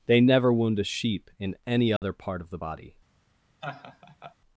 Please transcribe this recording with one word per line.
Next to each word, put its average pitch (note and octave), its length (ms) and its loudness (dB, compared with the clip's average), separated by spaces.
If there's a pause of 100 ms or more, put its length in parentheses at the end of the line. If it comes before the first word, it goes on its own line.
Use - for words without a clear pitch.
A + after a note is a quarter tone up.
They A#2+ 120 6
never B2+ 320 6
wound A2+ 280 0
a G2+ 40 -2
sheep - 540 -6
in G2 180 -6 (120)
any A#2+ 260 2
other G2+ 200 -4
part F#2 280 -10
of E2+ 80 -16
the F2+ 100 -12
body. D#2+ 380 -12 (1600)